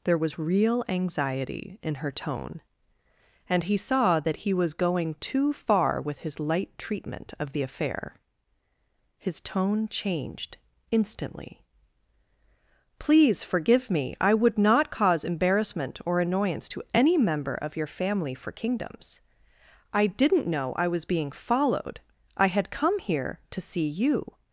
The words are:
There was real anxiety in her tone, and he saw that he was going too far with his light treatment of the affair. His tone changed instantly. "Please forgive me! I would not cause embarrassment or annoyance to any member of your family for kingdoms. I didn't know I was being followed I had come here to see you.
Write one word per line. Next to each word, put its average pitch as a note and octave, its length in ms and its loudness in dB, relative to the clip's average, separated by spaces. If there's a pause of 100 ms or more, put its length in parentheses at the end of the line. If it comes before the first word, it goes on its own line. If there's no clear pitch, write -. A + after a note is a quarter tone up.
There E3+ 140 2
was D#3 220 -2
real G#3 480 2
anxiety D#3+ 960 -4
in D#3 120 -2
her C#3 160 -4
tone, C3+ 500 -6 (880)
and F3 180 0
he G3+ 120 0
saw G#3 420 2
that D3+ 180 -2
he G3 160 -2
was F3 200 2
going F3 420 0
too C#4+ 380 0
far F3 480 2
with D3 180 -4
his - 200 -6
light D#3+ 380 -2
treatment - 640 -8
of C#3+ 140 -6
the D3 80 -2
affair. - 540 -6 (1000)
His - 220 -6
tone G#3 480 -2
changed - 720 -6 (320)
instantly. - 760 -4 (1300)
"Please D4 460 4
forgive F#3+ 480 2
me! D3 280 0
I G3+ 140 4
would A3 240 4
not A3 340 4
cause F3+ 320 2
embarrassment F3+ 840 0
or F3 140 0
annoyance F3+ 480 0
to - 160 -8 (100)
any D4+ 240 6
member D3+ 380 2
of D#3 200 -6
your D#3 120 -4
family F3+ 480 -2
for - 180 -10
kingdoms. - 680 -6 (760)
I G#3+ 140 4
didn't D4 400 2
know C#3 260 -2
I F3 140 -2
was E3+ 180 -2
being D#3+ 260 0
followed - 680 -2 (420)
I G3 60 6
had F#3 240 0
come F#4 280 0
here C#3+ 420 -2 (100)
to - 80 -6
see D#3+ 300 -2
you. A#3 480 -2 (160)